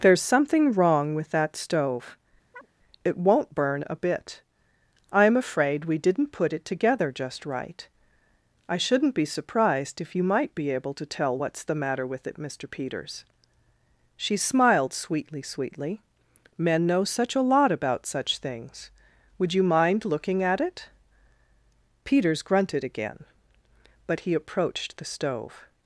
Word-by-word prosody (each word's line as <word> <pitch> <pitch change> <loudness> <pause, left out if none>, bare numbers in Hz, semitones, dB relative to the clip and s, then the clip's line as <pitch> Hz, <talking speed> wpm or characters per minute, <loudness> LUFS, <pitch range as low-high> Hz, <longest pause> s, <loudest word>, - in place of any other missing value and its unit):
"There's 185 -3 +8
something 285 - +4
wrong 155 -6 +4
with 155 0 -4
that 155 -1 0
stove; 135 -7 -2 0.9
it - - 0
won't 185 -3 +3
burn 140 -1 -1
a - - -6
bit. 175 +3 -4 0.7
I 205 +1 +8
am 220 +3 +6
afraid 150 - 0
we 160 -1 -1
didn't 235 - +1
put 165 -5 -1
it 155 0 -6
together 195 - +1
just 130 +1 -8
right. 130 -3 -8 0.8
I 170 - -1
shouldn't 255 - +2
be 155 - +1
surprised 150 - 0
if 175 +2 -9
you 180 - +1
might 205 +9 +1
be 145 -4 -2
able 135 +2 -4
to 155 - -9
tell 135 -3 -2
what's 140 0 -6
the 160 - -2
matter 135 -3 -2
with 130 0 -9
it, - - -9
Mister 145 -2 -10
Peters." 130 -4 -9 0.9
She 205 - -1
smiled 235 - +4
sweetly 150 -3 -5
sweetly. 145 - -7 0.6
"Men 165 0 +2
know 180 +2 +3
such 240 +6 -1
a 265 - +3
lot 270 +2 +5
about - - -2
such - - -1
things! - - -11 0.5
Would 185 -1 0
you 190 - +5
mind 180 +5 +3
looking 190 +3 -1
at 185 +5 +2
it?" 355 +4 -5 1.1
Peters 165 - +2
grunted 190 -7 +1
again; 110 -5 -7 0.8
but - - -2
he - - -2
approached - - -3
the - - -13
stove. - - -6
165 Hz, 150 wpm, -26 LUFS, 145-200 Hz, 1.1 s, There's